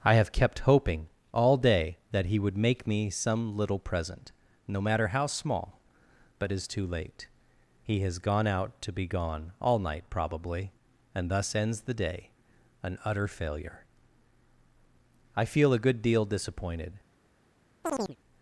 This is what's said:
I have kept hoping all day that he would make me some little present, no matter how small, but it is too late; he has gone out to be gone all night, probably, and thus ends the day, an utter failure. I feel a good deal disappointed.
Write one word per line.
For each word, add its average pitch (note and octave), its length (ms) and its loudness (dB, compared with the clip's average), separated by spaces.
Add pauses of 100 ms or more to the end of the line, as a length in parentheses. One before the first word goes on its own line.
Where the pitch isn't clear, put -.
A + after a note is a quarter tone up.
I A2 120 8
have A2 160 6
kept - 280 2
hoping F#2 480 4 (240)
all B2 260 4
day F#2+ 400 2 (140)
that F#2+ 140 0
he G#2 140 0
would G2 180 0
make A#2 300 0
me G#2+ 240 0
some A2+ 440 -2
little G2+ 220 0
present, F2+ 540 -6 (360)
no G2 140 -2
matter G#2+ 280 0
how C#3 180 -2
small, - 520 -6 (600)
but G2 100 -4
it G2 80 -4
is F#2+ 160 -4
too G2+ 180 -4
late; E2+ 420 -8 (560)
he G#2 180 -2
has F2+ 180 -2
gone G#2 280 0
out F#2+ 360 -2
to F2+ 100 -8
be F#2 140 -4
gone E2 520 -4
all A#2+ 200 2
night, E2 320 -4
probably, E2+ 580 -4 (460)
and F2+ 160 -4
thus G2 240 -2
ends G#2+ 260 -2
the B2+ 140 -6
day, G2 380 -4 (520)
an F2+ 220 -8
utter G2+ 240 -2
failure. D#2 560 -8 (1500)
I G#2+ 80 2
feel D3 280 4
a A#2 60 4
good A#2+ 240 2
deal A2+ 220 4
disappointed. F2+ 680 -6 (1500)